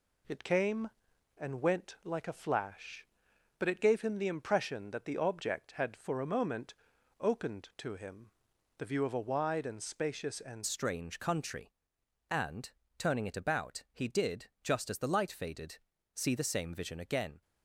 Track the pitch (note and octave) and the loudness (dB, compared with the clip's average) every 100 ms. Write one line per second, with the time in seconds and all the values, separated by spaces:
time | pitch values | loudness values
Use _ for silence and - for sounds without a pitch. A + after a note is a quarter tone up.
0 | _ _ - D3 - F3+ G3+ A3 A3 _ | _ _ -10 -10 4 4 4 0 -4 _
1 | _ _ _ - C#3+ C3 D#3 F#3 - - | _ _ _ -8 -6 2 4 4 0 -12
2 | F3 E3 - - D#3 A#2+ G2 - - - | -4 -4 -4 -6 2 2 2 -8 -14 -14
3 | - _ _ _ _ _ A3+ - G#3+ A3+ | -16 _ _ _ _ _ 0 4 6 6
4 | A3+ G3+ G3 E3 - G3+ - A#2+ G2+ A#2 | 2 0 0 0 4 4 4 -6 -4 -6
5 | - C#3+ E3 F3+ - F#2+ - - B2+ A2 | -2 2 2 2 0 -2 -4 -2 -2 -2
6 | - C3 C#3 A#3 G#3 A2+ B2+ - _ _ | -4 -2 0 0 0 -2 -6 -18 _ _
7 | _ _ G3+ A#3 C3 G2+ - - B2 G2 | _ _ 0 2 -2 -6 -10 -10 -8 -6
8 | G2 F#2+ A2+ _ _ _ _ - A2+ C#3 | -8 -10 -20 _ _ _ _ -12 -2 0
9 | C3+ B2 A2+ C3+ D#3 D#3+ C3+ A2 - - | 2 0 0 0 2 0 -2 -6 -10 -2
10 | D#3 C#3 D3 - C3 A2+ G#2 - B2 E2+ | -2 -2 -6 -6 -10 -6 -6 -2 0 -2
11 | E2+ - - E3 - C#2+ - _ _ _ | -6 -4 0 0 0 -8 -10 _ _ _
12 | _ _ _ E3 E2+ F2 - _ _ _ | _ _ _ 0 0 -4 -10 _ _ _
13 | F3 B2+ G#2 - - D3+ C2+ - - - | 2 2 0 0 0 0 -2 -12 -16 -4
14 | B2 G3 C#3 F2+ - _ - C3 - G#2 | 0 2 2 -2 -10 _ 0 0 0 -2
15 | B2+ G3 G3 - E2+ D#2+ D#2+ - _ _ | 2 2 0 -4 -6 -6 -10 -12 _ _
16 | _ - - B2 - G#2 E2+ E2+ F2 E2 | _ -2 2 2 2 0 -2 -4 -6 -6
17 | F2 C3+ F2+ D2 _ _ | -2 -2 -2 -8 _ _